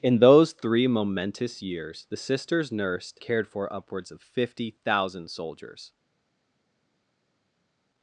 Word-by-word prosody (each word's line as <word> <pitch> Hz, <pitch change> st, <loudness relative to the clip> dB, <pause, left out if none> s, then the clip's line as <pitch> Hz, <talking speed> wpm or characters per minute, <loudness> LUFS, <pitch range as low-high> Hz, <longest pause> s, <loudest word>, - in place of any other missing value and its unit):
In 125 Hz, -2 st, +4 dB
those 150 Hz, +7 st, +9 dB
three 120 Hz, -3 st, +1 dB
momentous 105 Hz, +1 st, -3 dB
years 85 Hz, -5 st, -10 dB
the -, -, -8 dB
Sisters 140 Hz, +2 st, -3 dB
nursed 100 Hz, -4 st, -5 dB
cared 115 Hz, -4 st, -2 dB
for 100 Hz, -1 st, -7 dB
upwards 95 Hz, -1 st, -10 dB
of -, -, -20 dB
fifty 120 Hz, -2 st, -5 dB
thousand 95 Hz, -6 st, -3 dB
soldiers. -, -, -13 dB
110 Hz, 110 wpm, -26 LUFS, 95-125 Hz, -, those